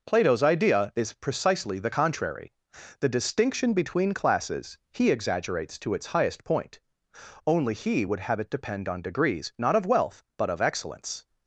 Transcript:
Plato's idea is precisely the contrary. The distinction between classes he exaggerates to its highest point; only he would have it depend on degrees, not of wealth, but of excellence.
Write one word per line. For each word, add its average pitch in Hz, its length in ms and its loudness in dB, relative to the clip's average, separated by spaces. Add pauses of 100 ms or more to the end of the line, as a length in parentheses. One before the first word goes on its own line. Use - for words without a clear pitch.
Plato's 156 340 4
idea 147 540 4
is 117 180 -2
precisely 143 640 -2
the 101 140 -4
contrary. 143 600 -2 (500)
The 135 100 2
distinction 226 600 2
between 185 400 0
classes 90 640 -2 (160)
he 240 180 2
exaggerates 90 680 -2
to 107 140 -2
its 87 120 -4
highest 135 400 -2
point; - 340 -4 (640)
only 151 280 2
he 156 320 0
would 95 160 -2
have 107 200 -2
it 107 120 -6
depend 98 360 -6
on 90 140 -4
degrees, 92 560 -2
not 127 180 2
of 190 120 0
wealth, - 340 0 (160)
but 95 140 0
of 85 100 -2
excellence. - 640 -4 (200)